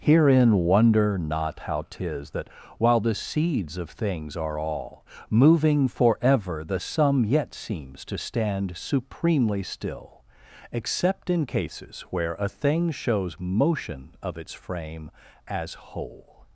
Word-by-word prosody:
Herein 135 -7 +7
wonder 105 +2 +5
not 80 -1 -3
How - - -4
'tis 70 - -7
that, - - -6 0.3
while 120 +1 +5
the 115 +1 +1
seeds 115 - -2
of 85 -2 -6
things 85 -9 -5
are 80 -2 -4
all 75 0 -6 0.2
Moving 150 +3 +6
forever, 115 - +2
the 95 +3 -3
sum 140 - +2
yet 140 +7 +1
seems 70 - -8
to - - -6
stand 100 -5 -2
Supremely 130 - 0
still, 95 - -9 0.5
except 180 - -1
in 175 -4 +2
cases - - -5
where 85 -2 -2
A 100 0 -1
thing 160 +9 0
shows 105 - -2
motion 90 - -1
of - - -6
its - - -10
frame 80 -3 -9 0.4
as - - -5
whole. - - -12
105 Hz, 130 wpm, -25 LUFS, 85-140 Hz, 0.5 s, Herein